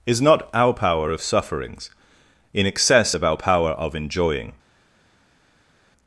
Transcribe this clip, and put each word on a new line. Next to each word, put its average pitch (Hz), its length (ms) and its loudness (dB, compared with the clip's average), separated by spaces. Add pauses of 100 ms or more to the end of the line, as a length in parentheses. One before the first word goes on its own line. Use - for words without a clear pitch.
Is 120 160 -2
not 147 320 4
our 120 200 2
power 82 380 0
of 80 120 -4
sufferings - 680 -4 (640)
in 98 120 0
excess 104 500 2
of 82 100 -2
our 80 140 0
power 85 360 0
of 78 240 -6
enjoying 76 580 -4 (1500)